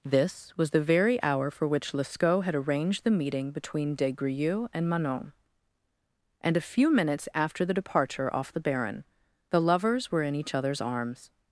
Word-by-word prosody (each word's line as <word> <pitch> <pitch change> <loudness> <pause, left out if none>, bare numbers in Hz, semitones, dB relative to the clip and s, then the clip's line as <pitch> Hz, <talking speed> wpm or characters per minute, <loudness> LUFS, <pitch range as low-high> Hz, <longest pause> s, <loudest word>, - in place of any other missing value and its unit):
This 140 +5 0
was 160 -3 +1
the 160 - +4
very 185 +11 +4
hour 140 0 +1
for 155 +1 -2
which 150 -1 -1
Lescaut 170 +7 +1
had 180 -4 -1
arranged 150 +7 0
the 230 - +3
meeting 140 -7 -1
between 150 0 -4
Des 135 -2 0
Grieux 145 - -2
and 165 +1 -1
Manon; 155 -7 -2 1.1
and 165 +1 +2
a - - +1
few 260 - +3
minutes 155 - +2
after 155 +3 0
the 190 - 0
departure 135 -8 0
off 135 +1 -3
the 165 - -4
Baron, 130 -9 -2 0.5
the 175 - +4
lovers 220 +9 +2
were 165 -2 +2
in 145 -1 -2
each 145 -1 -4
other's 135 +1 -1
arms. 120 +1 -5
150 Hz, 175 wpm, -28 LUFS, 140-175 Hz, 1.1 s, the